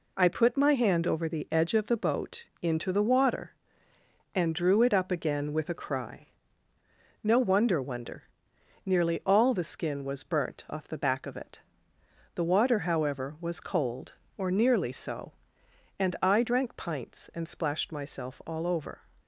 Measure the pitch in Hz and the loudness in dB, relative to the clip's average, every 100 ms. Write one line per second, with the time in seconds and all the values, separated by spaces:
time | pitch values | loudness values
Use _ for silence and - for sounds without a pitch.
0 | _ - 180 - 233 254 285 262 226 170 | _ 2 2 4 2 4 2 4 4 2
1 | 165 160 160 156 - 160 170 220 208 233 | 0 -2 -2 -4 0 0 2 0 0 0
2 | 170 87 78 - - _ 170 160 - 185 | 0 -2 -4 -12 -18 _ -2 0 0 0
3 | 208 254 269 - - _ _ _ _ _ | 2 2 2 -2 -10 _ _ _ _ _
4 | _ _ _ 190 165 160 180 208 240 196 | _ _ _ 0 0 2 2 4 4 2
5 | 185 175 156 147 147 151 151 170 - 135 | 0 -2 0 -2 -2 -2 -4 -8 -4 -4
6 | 120 - - _ _ _ _ _ _ _ | -4 -12 -20 _ _ _ _ _ _ _
7 | _ _ 208 240 208 190 233 165 131 123 | _ _ 2 2 4 4 4 2 0 -6
8 | 113 143 _ _ _ _ _ _ - 185 | -8 -12 _ _ _ _ _ _ 0 2
9 | 170 170 - 202 254 202 160 - 156 143 | 2 0 4 4 4 2 -4 -4 -4 -2
10 | 135 139 - 156 127 - - 151 - 151 | -4 -6 -2 -2 -2 -8 -10 -10 -8 -2
11 | 139 135 147 131 - - _ _ _ _ | 0 0 -4 -10 -12 -16 _ _ _ _
12 | _ _ _ - 170 185 247 220 165 165 | _ _ _ -4 2 2 4 2 2 0
13 | 151 135 135 156 170 165 - 175 127 127 | 0 -2 -6 -6 -6 -6 -2 0 0 -4
14 | - - _ - 185 190 247 233 127 139 | -12 -20 _ -6 -2 2 4 2 0 -4
15 | - 120 - _ _ _ _ _ _ _ | -8 -8 -10 _ _ _ _ _ _ _
16 | 190 - 185 208 240 247 262 - - 147 | -2 2 2 2 2 0 0 -6 -6 -4
17 | - - - 170 165 - 156 147 - 151 | -6 -14 -12 -8 -8 -2 -2 -2 -6 -6
18 | 139 - 127 - - 160 170 170 143 - | -8 -6 -8 -10 -8 -4 -2 -2 -4 -14
19 | _ _ | _ _